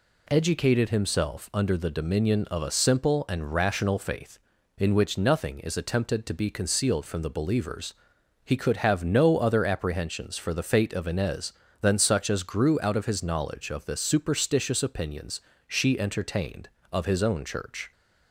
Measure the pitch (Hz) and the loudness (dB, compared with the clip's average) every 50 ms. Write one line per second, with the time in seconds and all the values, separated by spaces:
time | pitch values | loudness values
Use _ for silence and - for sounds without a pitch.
0 | _ _ _ _ _ - 143 151 160 170 165 - - 135 123 120 117 - 117 107 | _ _ _ _ _ 2 2 4 4 4 0 4 4 4 6 4 4 2 2 2
1 | 101 - - 92 78 73 64 - - - - 101 101 95 95 87 85 85 73 76 | 2 2 2 0 0 0 -4 -10 -14 -4 0 0 2 2 2 0 0 -2 -2 -2
2 | 78 82 95 104 110 110 107 104 101 - 87 82 76 69 - - - 127 127 127 | -2 0 2 2 4 4 2 2 0 -2 -4 -4 -4 -2 -2 2 4 4 2 4
3 | - 147 147 147 143 - 92 82 76 73 76 85 90 101 - - 104 98 98 95 | 2 2 0 0 0 -4 -4 -4 -4 -2 0 2 2 2 0 0 0 0 0 0
4 | - - 69 - - - - _ _ _ _ _ _ _ _ - 98 101 101 101 | -2 -6 -6 -6 -10 -20 -20 _ _ _ _ _ _ _ _ 0 2 4 4 4
5 | 104 - - 95 95 123 156 - - 76 71 69 - 82 - 90 82 - - 120 | 2 2 0 0 2 2 2 2 0 -8 -8 -8 -8 -6 -6 -6 -4 -2 -2 -2
6 | 117 - 117 107 - - 85 80 104 104 - - 95 90 - - 139 131 95 76 | 0 0 -4 -4 -2 -6 -4 -4 -4 -4 -4 -4 -4 -2 -2 0 0 0 0 0
7 | 71 - - 85 80 80 - 78 76 80 110 127 85 - - - - - - _ | -2 -6 -6 -4 -4 -4 -4 -4 -2 0 -2 -2 -2 -4 -10 -10 -12 -14 -14 _
8 | _ _ _ _ _ _ _ _ _ - 127 - - 127 113 - - 113 101 87 | _ _ _ _ _ _ _ _ _ -2 -2 0 2 0 0 2 2 2 2 2
9 | 85 87 95 120 160 165 160 - 117 117 110 110 95 101 95 - - 90 87 92 | 0 2 4 6 6 6 4 4 2 2 2 2 2 2 0 0 -2 -2 -2 -2
10 | 85 82 - - - - - - - 87 82 82 82 - - 110 110 110 - 92 | -4 -4 -6 -10 -10 -10 -12 -6 -6 -4 -4 -4 0 2 4 4 4 2 -4 -6
11 | 82 87 82 95 98 87 69 65 - - _ _ _ _ _ _ - 101 101 107 | -4 -2 -2 -2 -2 -2 -2 -6 -8 -12 _ _ _ _ _ _ 2 2 4 4
12 | - - 110 101 - - 104 98 90 - - 98 123 156 156 - - 104 104 107 | 4 4 2 2 2 0 -2 -2 -2 -4 0 2 2 4 2 2 0 0 -2 0
13 | 101 - 104 90 - 85 82 80 71 - - - - - 73 76 - - 73 - | -2 -2 -4 -2 -2 -2 -2 -2 -4 -4 -8 -10 -8 -8 -8 -8 -6 -6 -6 -4
14 | - - - 151 - - 147 - - - 147 131 - - 127 - - 131 _ - | 0 0 0 2 2 0 0 0 0 0 0 0 0 0 -2 -2 -2 -4 _ -6
15 | 85 76 71 71 - - - - _ _ _ _ _ _ - - - 131 131 117 | -6 -6 -6 -10 -10 -12 -12 -12 _ _ _ _ _ _ -2 0 2 2 2 2
16 | 104 98 - 107 95 - - 107 85 67 - - - - _ _ _ _ - 95 | 0 -2 -2 -4 -6 -2 -2 -2 -2 -2 -8 -14 -16 -18 _ _ _ _ -4 -2
17 | 82 98 95 87 101 113 101 76 65 - - 76 - - - - - - _ _ | 0 2 2 2 2 0 0 -2 -4 -6 -8 -8 -10 -10 -14 -14 -14 -14 _ _
18 | _ _ _ _ _ _ | _ _ _ _ _ _